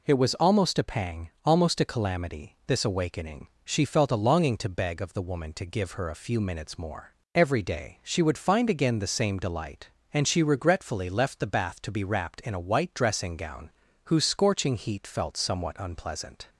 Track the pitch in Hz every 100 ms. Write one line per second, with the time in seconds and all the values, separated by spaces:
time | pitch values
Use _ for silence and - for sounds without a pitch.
0 | - 135 127 - 170 208 180 - - 120
1 | 90 82 82 _ 151 165 170 - 156 123
2 | 101 90 87 76 73 _ - 131 117 92
3 | 87 - 80 73 - _ - - 143 160
4 | 139 113 110 165 156 107 101 90 92 82
5 | 95 - 90 87 80 - 90 113 92 -
6 | 85 78 - 117 98 82 78 - 78 65
7 | - _ _ - 160 131 92 82 62 -
8 | - - 156 - - 208 233 160 131 113
9 | 98 - 107 98 95 82 78 - - _
10 | _ 147 139 175 151 135 156 190 - 107
11 | 90 98 135 - 113 113 90 - - 101
12 | 95 104 85 - - 95 90 117 175 -
13 | 117 - 92 82 80 67 78 _ _ _
14 | - 160 - - 202 196 147 117 - 101
15 | - - 80 - - 92 82 - 95 85
16 | - 78 - 58 -